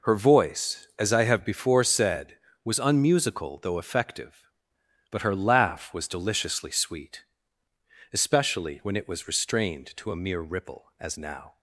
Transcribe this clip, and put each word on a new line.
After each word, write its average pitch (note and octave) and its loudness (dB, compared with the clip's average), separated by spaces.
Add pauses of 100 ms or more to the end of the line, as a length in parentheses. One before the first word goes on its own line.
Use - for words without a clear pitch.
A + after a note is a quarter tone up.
Her A2 4
voice, G#2+ 4 (100)
as G#2 0
I A2+ 4
have A2+ 2
before B2+ 2
said, F2+ 0 (280)
was A2 0
unmusical C#3 2
though F2+ -2
effective; - -6 (640)
but G2+ -4
her G2+ 2
laugh G2 2
was F2 -8
deliciously - -4
sweet, - -8 (880)
especially F2 0
when G2+ -2
it G#2 -4
was F2 -8
restrained F2 -2
to G#2+ -8
a E2+ -6
mere F#2 -4
ripple, E2 -10
as D#2+ -8
now. D2+ -12